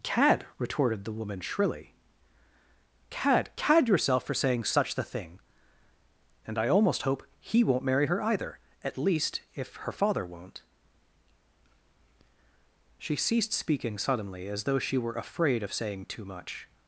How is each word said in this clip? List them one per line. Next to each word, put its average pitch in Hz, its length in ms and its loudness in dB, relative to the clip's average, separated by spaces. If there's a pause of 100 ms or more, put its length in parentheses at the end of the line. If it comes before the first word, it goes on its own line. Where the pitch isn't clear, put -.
"Cad!" 254 440 2 (100)
retorted 113 480 0
the 110 60 -6
woman 104 300 -6
shrilly. 92 540 -2 (1160)
"Cad! 233 440 2
Cad 302 320 4
yourself 143 380 4
for - 80 -4
saying 123 300 0
such - 320 0
the 123 80 0
thing! 87 360 -8 (1080)
And 107 100 -4
I 113 100 0
almost 170 360 4
hope 135 200 0 (160)
he - 240 2
won't 135 200 2
marry 135 240 4
her 175 160 0
either, 208 380 -4 (240)
at 135 140 -4
least 156 440 0 (140)
if - 200 -8
her - 160 -6
father 143 340 0
won't" 87 380 -14 (2250)
She - 200 -4
,ceased - 360 0
speaking 120 460 -2
suddenly 98 480 -2
as 104 160 -4
though 135 160 2
she - 180 -2
were 117 180 -2
afraid 123 480 0
of 98 100 -6
saying 101 320 -6
too - 180 -12
much. 95 460 -12 (180)